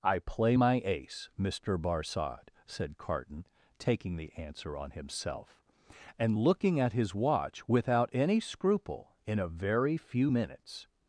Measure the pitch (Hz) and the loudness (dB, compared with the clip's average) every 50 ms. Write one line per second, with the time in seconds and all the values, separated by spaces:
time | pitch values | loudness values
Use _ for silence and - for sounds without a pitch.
0 | - 95 98 92 _ - - - 113 113 123 127 123 123 127 123 - 98 92 73 | 2 0 0 0 _ -6 -2 2 4 4 6 6 6 4 4 2 0 -2 -2 -2
1 | 67 - - - - - _ - 95 95 90 - - 110 95 85 80 87 85 80 | -6 -12 -14 -14 -14 -14 _ -2 -2 -2 -2 -4 -2 -2 -2 0 0 0 -2 -2
2 | 78 - - 90 76 69 60 - - - _ _ _ - - - - 73 76 - | -4 -4 -4 -4 -4 -4 -6 -10 -18 -20 _ _ _ -14 -6 -6 -6 -6 -6 -12
3 | - - 82 69 - - 73 78 - _ _ _ _ _ _ _ - 123 117 - | -6 -4 -4 -4 -4 -8 -12 -12 -12 _ _ _ _ _ _ _ -2 0 0 0
4 | - 95 87 80 80 76 _ - 82 73 73 - - 78 73 69 69 67 - - | -2 -6 -6 -6 -8 -10 _ -10 -12 -10 -12 -12 -10 -10 -8 -8 -8 -10 -10 -12
5 | - - - - - 80 67 - - - - _ _ _ _ _ _ _ - - | -12 -10 -10 -8 -6 -6 -8 -8 -12 -16 -20 _ _ _ _ _ _ _ -20 -20
6 | - - - - 117 113 110 107 113 156 190 _ - 190 175 143 127 120 104 123 | -20 -20 -4 0 0 2 2 4 4 4 4 _ 2 2 4 4 2 2 2 2
7 | 113 95 87 101 113 143 151 98 71 69 - - - - 113 120 - - 120 120 | 0 0 0 0 2 2 2 2 0 -4 -8 -10 0 2 2 2 4 4 4 4
8 | 120 - - 127 139 175 214 226 - - - - - 185 208 202 _ - 73 - | 2 2 2 0 2 2 2 0 0 -4 -10 -2 2 2 2 2 _ -6 -10 -10
9 | - _ _ _ _ - 107 104 92 85 82 82 95 98 110 117 131 147 160 160 | -10 _ _ _ _ -4 -2 -2 -2 -2 -4 -4 -2 0 2 2 2 2 0 -2
10 | - - - 123 131 151 131 120 107 69 65 - _ - - - - _ _ _ | -4 -4 0 0 2 4 2 2 0 -2 -8 -18 _ -18 -18 -18 -18 _ _ _
11 | _ | _